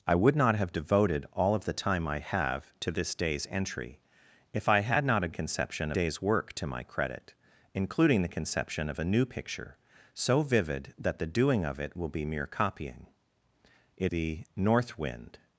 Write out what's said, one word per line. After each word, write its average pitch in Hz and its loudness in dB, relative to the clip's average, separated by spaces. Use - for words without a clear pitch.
I 87 6
would 113 6
not 123 4
have 101 0
devoted 87 2
all 95 2
of 98 -4
the 80 -2
time 90 -2
I 76 -2
have 71 -4
to 90 -2
this 85 -4
day's 78 -2
entry 69 -4
if 107 -2
I 104 6
had 123 2
not 110 2
a 85 -2
conception 78 -4
day's 85 0
work 101 0
to - -6
my 64 -6
credit - -6
including 107 4
the 85 0
conception 78 -4
of 73 -6
a 80 -2
new 104 2
picture - -10
so 131 2
vivid 78 0
that 85 -2
the 82 -2
doing 110 2
of 71 -4
it 73 -6
will 85 -4
be 76 -4
mere 76 -2
copying. 69 -6
It 90 0
the 82 -2
"North 113 2
Wind." 60 -8